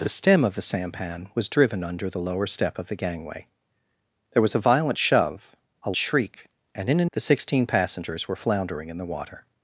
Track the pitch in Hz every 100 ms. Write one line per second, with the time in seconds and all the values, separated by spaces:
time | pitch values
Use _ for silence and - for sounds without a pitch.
0 | - - 190 190 113 95 - 95 90 -
1 | 90 87 90 - 104 143 131 95 85 87
2 | 95 92 87 92 101 - 87 - 90 98
3 | 90 82 78 - - _ _ _ _ _
4 | _ _ _ 127 110 117 120 131 160 -
5 | - 127 78 85 _ _ _ _ - 92
6 | - 147 104 - - _ _ 101 98 165
7 | 175 - - 143 - 135 120 107 92 -
8 | 85 82 - 95 117 101 92 76 80 85
9 | 87 76 69 - _ _